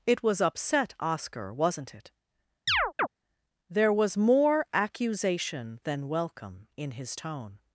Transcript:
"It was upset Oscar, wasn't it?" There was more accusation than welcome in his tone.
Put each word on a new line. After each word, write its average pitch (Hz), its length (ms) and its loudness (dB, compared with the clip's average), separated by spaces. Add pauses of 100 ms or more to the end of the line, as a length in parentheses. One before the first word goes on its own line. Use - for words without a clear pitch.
"It 240 160 2
was 208 180 2
upset 220 580 0
Oscar, 123 540 -4
wasn't 151 400 -2
it?" - 180 -20 (1600)
There 214 240 4
was 208 240 2
more 277 560 6
accusation 185 1080 -2
than 139 260 -4
welcome 110 680 -6
in 143 160 -8
his 123 240 -10
tone. 123 460 -10 (140)